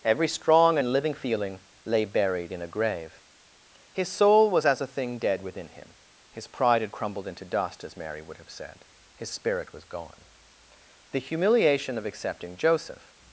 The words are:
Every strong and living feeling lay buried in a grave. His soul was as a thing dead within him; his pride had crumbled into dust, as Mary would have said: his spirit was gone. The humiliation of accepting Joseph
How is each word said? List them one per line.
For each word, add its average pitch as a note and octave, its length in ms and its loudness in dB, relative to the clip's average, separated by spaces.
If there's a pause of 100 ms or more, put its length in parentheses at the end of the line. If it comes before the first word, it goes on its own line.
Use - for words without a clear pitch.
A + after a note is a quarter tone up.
Every B2+ 240 2
strong E3 520 4
and B2 160 0
living C#3 220 0
feeling G#2 440 -4 (260)
lay A2 200 2
buried F#2+ 480 0
in F2 100 -8
a E2+ 60 -8
grave. F#2 520 -4 (720)
His F3+ 140 -2
soul G#3+ 420 6
was E3+ 160 2
as C#3 160 4
a C3+ 60 -2
thing B2 320 -6
dead G2 240 0
within F#2 260 -10
him; - 200 -20 (420)
his - 160 -12
pride A#2+ 360 2
had G2+ 100 -6
crumbled G2+ 340 -8
into F#2 180 -12
dust, F2+ 380 -4
as D#2+ 140 -14
Mary D#2 260 -10
would D#2+ 140 -14
have E2 120 -20
said: - 360 -16 (320)
his A2+ 120 -10
spirit F#2 440 -4
was D#2 100 -16
gone. - 380 -14 (920)
The C3+ 80 -2
humiliation D#3+ 800 2
of G#2 60 -8
accepting F2+ 520 -8
Joseph - 560 -2 (200)